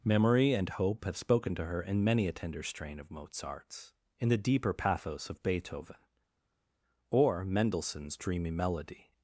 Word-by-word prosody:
Memory 120 +5 +6
and 95 -2 0
hope 100 +5 -2
have - - -3
spoken 120 -6 +2
to 80 -1 -4
her 85 +1 -4
in 100 +3 0
many 110 -2 +4
a - - -1
tender 80 -2 -8
strain 75 -1 -7
of 70 +2 -16
Mozart's, 75 -2 -10 0.2
in 115 - +1
the 120 - +5
deeper 120 -1 +2
pathos - - -2
of - - -11
Beethoven, 90 -2 -4 1.1
or 90 +2 +4
Mendelssohn's 95 -7 -1
dreamy 90 -4 -3
melody. 85 -2 -4
95 Hz, 155 wpm, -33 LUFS, 85-110 Hz, 1.1 s, Memory